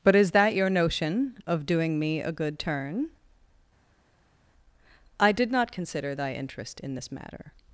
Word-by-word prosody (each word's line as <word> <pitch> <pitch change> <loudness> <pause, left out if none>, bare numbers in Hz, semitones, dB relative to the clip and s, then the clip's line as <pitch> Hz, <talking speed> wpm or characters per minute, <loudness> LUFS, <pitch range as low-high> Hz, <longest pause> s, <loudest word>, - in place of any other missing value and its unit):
But 195 0 +8
is 200 -3 +7
that 205 +2 +6
your 190 0 +3
notion 180 - +1
of 165 -4 -2
doing 165 -2 +1
me 155 0 -1
a 160 - -3
good 155 -2 -4
turn?" 160 - -4 2.1
"I 205 0 +7
did 245 +3 +1
not 245 -2 +1
consider 155 -6 -5
thy 140 -1 -4
interest 135 -1 -9
in 135 -1 -8
this 125 - -10
matter." - - -14
165 Hz, 155 wpm, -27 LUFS, 150-205 Hz, 2.1 s, But